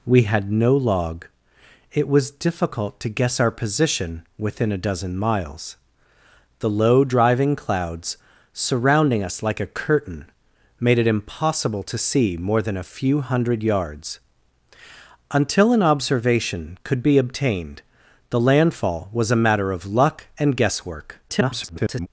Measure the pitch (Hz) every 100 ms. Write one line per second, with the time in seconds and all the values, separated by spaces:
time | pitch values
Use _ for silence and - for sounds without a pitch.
0 | - 123 104 110 98 107 117 139 123 95
1 | 82 82 - _ _ _ - _ _ 151
2 | 139 143 131 _ 170 - - - 104 _
3 | 120 107 123 - 117 - 110 104 156 -
4 | 87 82 - - 107 - 110 98 101 92
5 | 92 92 110 107 78 76 - - _ _
6 | _ _ _ _ _ _ 113 104 110 127
7 | 139 123 120 123 139 139 - 95 85 82
8 | - - _ _ _ - - 127 127 151
9 | 151 113 92 - 110 107 98 - - 151
10 | - 78 73 _ _ _ _ _ 120 120
11 | 117 107 - - 156 151 123 104 95 117
12 | - 143 107 85 92 110 107 95 90 -
13 | 131 147 123 123 120 117 107 101 80 76
14 | - - _ _ _ _ _ - - -
15 | - - _ 143 143 - 214 233 175 147
16 | - 131 120 120 - 90 78 90 - 127
17 | 147 143 127 - 139 95 76 71 _ _
18 | _ _ _ 123 120 143 165 - 101 82
19 | 92 113 110 117 113 107 98 92 98 110
20 | 151 - - - 147 123 107 - 90 78
21 | - - _ - 131 - - 82 110 95
22 | 87